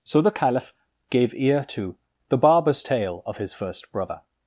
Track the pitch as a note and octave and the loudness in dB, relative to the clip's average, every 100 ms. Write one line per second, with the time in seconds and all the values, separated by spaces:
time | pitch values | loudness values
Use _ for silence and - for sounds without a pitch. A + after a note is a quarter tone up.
0 | - D3+ F#3+ - C3 B2 - _ _ _ | 2 2 2 0 0 0 -6 _ _ _
1 | _ B2 A#2+ - C3+ C#3+ - - F#2+ - | _ 0 0 0 0 0 -2 -8 -8 -10
2 | _ _ _ D3 D3+ E3 D#3 C3+ - B2+ | _ _ _ 4 6 6 2 0 0 -2
3 | G2 F2 - G#2 G2+ - F#2+ - - G#2 | -2 -6 -10 -8 -8 -6 -8 -8 -8 -8
4 | F#2 E2 _ _ | -6 -10 _ _